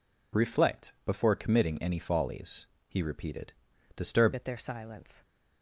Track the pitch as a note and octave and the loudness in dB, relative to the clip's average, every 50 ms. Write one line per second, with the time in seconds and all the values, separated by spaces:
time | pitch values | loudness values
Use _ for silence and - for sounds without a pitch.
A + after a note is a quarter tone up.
0 | _ _ _ _ _ _ - G#2+ A#2 - - - E3 - - - - - _ _ | _ _ _ _ _ _ 0 0 0 2 4 2 2 2 2 -4 -16 -18 _ _
1 | _ - G2 - - A2+ G2+ - - - A2 A#2 G2+ E2 D#2 - - F2+ F2 E2 | _ -4 -2 2 2 2 2 2 2 2 4 4 4 2 0 -2 -2 -2 -2 -2
2 | - - F2 D#2+ D2 B1+ A1 - - - - - - _ _ _ _ _ - G2 | -2 0 0 0 0 -2 -4 -6 -4 -4 -4 -4 -6 _ _ _ _ _ -2 -2
3 | E2 D#2 C#2+ - - D#2+ - - - - _ _ _ _ _ _ _ _ - - | -2 -2 -4 -4 -6 -6 -6 -6 -10 -12 _ _ _ _ _ _ _ _ -8 -4
4 | - - - A#2+ A#2 G#2 - B2 _ B2+ B2 A#2+ - - A#2+ A#2 A2 A2+ A2 G2 | -4 2 4 6 6 6 4 0 _ -8 -6 -6 -8 -8 -8 -10 -10 -12 -14 -14
5 | - - - - _ _ _ _ _ _ _ _ | -16 -18 -20 -20 _ _ _ _ _ _ _ _